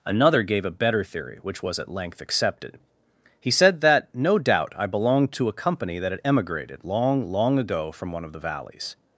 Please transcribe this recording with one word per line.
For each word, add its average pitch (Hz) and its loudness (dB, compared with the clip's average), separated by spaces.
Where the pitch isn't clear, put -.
Another 127 4
gave 101 0
a 90 -2
better 110 0
theory 67 -10
which 98 -8
was 90 -4
at - -8
length 90 -10
accepted. - -4
He 127 -2
said 180 4
that 151 4
no 165 2
doubt 107 2
I 101 0
belonged 123 2
to 123 -2
a 107 -2
company 98 -4
that 90 -2
had 95 -8
emigrated 80 -2
long, 117 0
long 120 2
ago 82 -4
from 92 -10
one 85 -8
of 78 -14
the 80 -12
valleys. 73 -10